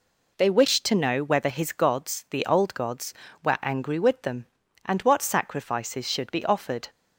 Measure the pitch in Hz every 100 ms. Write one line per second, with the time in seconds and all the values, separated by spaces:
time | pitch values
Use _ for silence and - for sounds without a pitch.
0 | _ _ _ - 196 190 269 - - 208
1 | 135 127 147 143 143 131 165 - 156 127
2 | - - - 139 - 165 196 - 120 127
3 | - - - - 156 131 139 135 131 156
4 | 226 254 139 123 117 _ _ _ - 190
5 | 247 277 - 185 - 143 - 117 117 131
6 | 123 - 127 160 - 208 - 123 - _
7 | _